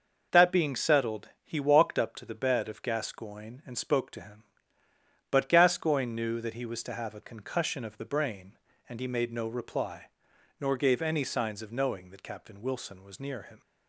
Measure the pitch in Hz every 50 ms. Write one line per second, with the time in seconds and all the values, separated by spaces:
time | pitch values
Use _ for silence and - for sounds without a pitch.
0 | _ _ _ _ _ _ - 175 180 175 - 180 156 143 135 - - - 156 143
1 | 123 113 110 104 - - _ _ _ _ - 147 139 143 147 151 165 - - 139
2 | 113 - _ - 120 110 110 104 135 131 127 117 104 110 107 - - 123 113 113
3 | 113 - - - 117 104 101 104 107 110 120 135 _ 135 123 - - _ 147 135
4 | 131 - - 113 - 104 104 107 _ _ _ _ _ _ _ _ _ _ _ _
5 | _ _ _ _ _ _ - 135 131 - - 170 180 175 - - - 160 147 139
6 | 127 120 113 113 117 113 113 117 113 117 101 117 123 113 117 - - - 110 113
7 | 117 107 104 104 _ - 120 110 - - - 175 160 - - 139 120 107 - _
8 | 107 - - 147 151 127 104 95 92 95 101 _ _ _ _ _ _ - 123 110
9 | 127 127 123 120 120 113 117 117 113 113 117 123 - - - 139 113 95 87 85
10 | - _ _ _ _ _ _ _ _ _ _ _ 143 139 139 123 143 135 127 120
11 | 165 160 160 156 135 - - 135 117 110 104 101 113 101 113 127 135 131 107 92
12 | 90 90 92 98 - - 107 92 _ - 101 101 107 131 131 123 - - 98 92
13 | 95 98 95 - 135 139 135 107 - - 110 113 _ _ _ _ _